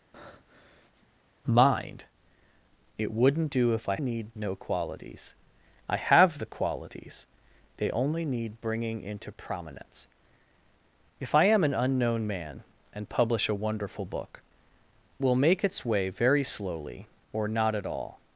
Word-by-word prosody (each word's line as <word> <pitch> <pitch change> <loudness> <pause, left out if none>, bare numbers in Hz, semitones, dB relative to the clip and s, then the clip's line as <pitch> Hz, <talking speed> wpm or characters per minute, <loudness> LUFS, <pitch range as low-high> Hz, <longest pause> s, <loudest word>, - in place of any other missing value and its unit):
Mind, 125 +3 +4 0.9
it 110 0 -2
wouldn't 135 +7 +3
do 125 -4 +3
if 110 -2 -3
I 100 - +1
need 115 -4 -4
no 105 -3 -3
qualities. - - -6 0.5
I - - 0
have - - +7
the - - -5
qualities; - - -6 0.5
they - - -1
only 150 +8 0
need 115 -6 -4
bringing 115 -1 -3
into 105 0 -8
prominence. - - -9 1.1
If - - -8
I 150 - +8
am 210 0 +6
an 145 -2 +3
unknown 120 -4 +1
man, 85 -9 -6 0.3
and 105 0 -7
publish 115 -3 +2
a 105 0 -2
wonderful 105 -2 -4
book, - - -8 0.8
will 130 -2 +4
make 165 +10 +4
its 200 -8 0
way 100 -5 +1
very 130 +8 +3
slowly, 85 - -5 0.2
or 110 -1 -1
not 110 0 +1
at 105 - -3
all. - - -6
115 Hz, 130 wpm, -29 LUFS, 105-130 Hz, 1.1 s, I